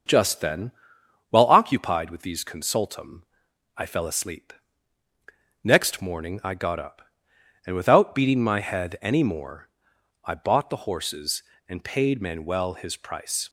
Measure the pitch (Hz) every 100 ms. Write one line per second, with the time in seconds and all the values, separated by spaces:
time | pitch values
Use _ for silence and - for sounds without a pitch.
0 | - 131 101 - 80 78 117 _ _ _
1 | _ _ _ 110 123 175 226 143 - 85
2 | 82 85 92 82 - 82 - 113 101 -
3 | 71 71 _ _ _ _ _ - 82 90
4 | 82 - 98 80 _ - _ _ _ _
5 | _ _ - _ _ _ 104 165 - -
6 | 92 82 82 98 95 92 85 82 71 -
7 | - _ _ _ _ _ - 92 90 160
8 | 208 - 131 131 113 104 - 95 87 -
9 | 98 147 127 78 69 69 - _ _ _
10 | _ _ - 78 - 127 - - - 85
11 | - 76 73 - _ _ - 90 - -
12 | 139 131 92 82 78 90 92 90 87 -
13 | - 80 - - -